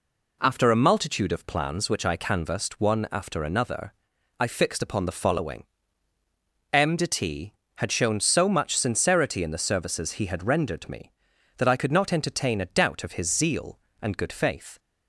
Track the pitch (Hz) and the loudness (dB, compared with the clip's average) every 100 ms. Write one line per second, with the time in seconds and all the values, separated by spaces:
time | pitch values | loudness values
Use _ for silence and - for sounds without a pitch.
0 | _ _ _ _ 131 - 123 113 147 208 | _ _ _ _ -2 4 4 6 6 4
1 | 151 - 92 85 - 87 69 85 - 107 | 0 -2 0 0 -4 -4 -2 -4 -2 0
2 | 95 85 - 98 78 92 - - 104 110 | 0 -2 -2 -2 -2 -4 -6 0 2 2
3 | 107 98 - - 76 98 123 - - _ | 0 -6 -6 -4 -2 -2 -2 -6 -10 _
4 | _ _ _ _ 120 - 113 - - 107 | _ _ _ _ -6 0 -2 0 -4 -2
5 | 90 - 98 90 78 60 - _ _ _ | -2 0 0 0 -4 -10 -16 _ _ _
6 | _ _ _ _ _ _ _ 143 147 165 | _ _ _ _ _ _ _ 4 4 2
7 | 170 - 90 71 95 _ _ - 113 - | 0 -2 -4 -4 -10 _ _ -6 -2 2
8 | 117 107 - - 185 175 - - 127 113 | 2 2 2 4 4 2 0 0 0 2
9 | - 180 147 101 82 80 - 95 82 - | 4 4 2 0 -2 -2 0 -2 -2 -6
10 | 82 - 98 90 95 156 139 80 - 60 | -6 -4 -4 -2 0 0 0 -4 -8 -12
11 | - _ _ _ _ - 123 127 135 165 | -14 _ _ _ _ 0 2 4 4 2
12 | 196 165 143 - 131 107 92 - 151 78 | 2 0 -2 -2 0 0 0 2 0 -2
13 | - - 87 - 165 107 - - _ _ | -8 -4 -2 0 0 -2 -6 -14 _ _
14 | 110 95 85 - 147 71 - - _ _ | -6 -4 -6 -2 -2 -2 -14 -20 _ _